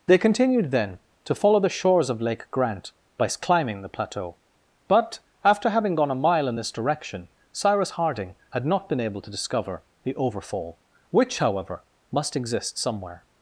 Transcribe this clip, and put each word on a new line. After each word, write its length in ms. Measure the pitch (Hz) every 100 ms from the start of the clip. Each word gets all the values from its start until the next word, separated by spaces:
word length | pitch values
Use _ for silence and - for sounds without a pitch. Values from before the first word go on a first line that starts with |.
| -
They 100 | 185
continued 540 | 220 214 262 247 151
then 280 | 127 101 90 _ _
to 100 | -
follow 240 | - 202 208
the 100 | 190
shores 400 | - 185 180 135
of 120 | 113
Lake 280 | 117 117 -
Grant 400 | 135 123 98 - _ _ -
by 100 | 110
climbing 540 | - - 175 131 101
the 80 | 95
plateau; 480 | - 104 104 90 - _ _ _ _ _
but, 320 | 202 226 - _ _
after 260 | 202 208 233
having 260 | 214 208
gone 160 | 156 143
a 40 |
mile 320 | 131 131 156 135
in 80 |
this 180 | 117 110
direction, 560 | - 120 151 - 95 90 _ _
Cyrus 400 | - 196 202 185
Harding 440 | - 165 110 92 - _
had 140 | 127
not 240 | 131 190 -
been 120 | 135
able 200 | 113 101
to 100 | -
discover 520 | 101 - 120 98 87 _ _
the 120 | 131 135
overfall, 640 | 131 101 - 101 85 - _ _ _
which, 300 | 180 254 -
however, 440 | 127 98 90 90 _ _ _
must 240 | 139 151 143
exist 420 | 120 113 - -
somewhere. 480 | 127 107 90 87 _ _